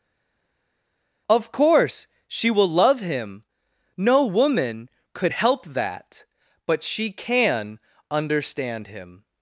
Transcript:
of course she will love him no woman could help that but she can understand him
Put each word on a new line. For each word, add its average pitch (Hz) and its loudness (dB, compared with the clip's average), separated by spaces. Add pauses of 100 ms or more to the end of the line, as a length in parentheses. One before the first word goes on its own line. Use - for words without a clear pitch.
(1300)
of 220 2
course 277 2 (200)
she - 0
will 202 4
love 208 4
him 117 -8 (520)
no 254 2
woman 170 0 (240)
could 175 -2
help 262 0
that 110 -8 (400)
but 160 -2
she 214 -4
can 135 -2 (300)
understand 143 -4
him 95 -16 (160)